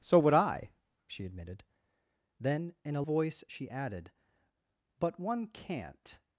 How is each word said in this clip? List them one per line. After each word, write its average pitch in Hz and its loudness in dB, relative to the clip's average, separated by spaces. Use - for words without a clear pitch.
"So - 6
would 147 8
I," 156 4
she - -10
admitted. 90 -12
Then, 151 -2
in 147 -4
a 143 0
voice, 156 0
she - -10
added, 113 -8
"But 170 -2
one 220 -4
can't. - -12